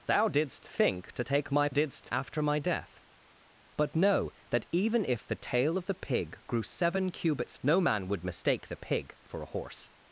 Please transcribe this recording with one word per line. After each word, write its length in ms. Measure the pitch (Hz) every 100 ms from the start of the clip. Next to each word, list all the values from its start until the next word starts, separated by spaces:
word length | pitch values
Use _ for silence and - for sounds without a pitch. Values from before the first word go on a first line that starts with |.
| -
"Thou 200 | 156 220
didst 400 | 135 147 - -
think 440 | - 196 92 -
to 120 | -
take 280 | 120 143 -
my 180 | 143 147
didst 400 | 135 147 - -
after 320 | 123 139 -
my 180 | 147 147
death; 420 | 160 110 - - - - - - - - -
but 200 | - 147
know 360 | 160 196 151 80 - -
that 140 | 120 -
even 340 | 175 214 226
if 220 | 151 120 -
the 80 |
tail 420 | 104 - 123 143 175
of 100 | 175
the 140 | 185
pig 380 | - 117 82 - -
grew 160 | 117
seven 480 | 107 - 170 185 185
cubits 480 | - 165 135 - -
no 200 | 135 185
man 260 | 160 107 92
would 180 | 98
mistake 440 | 90 - - 127 -
the 80 | -
pig 400 | - 120 69 -
for 200 | - 82
a 80 | 76
horse." 400 | 98 65 - - - -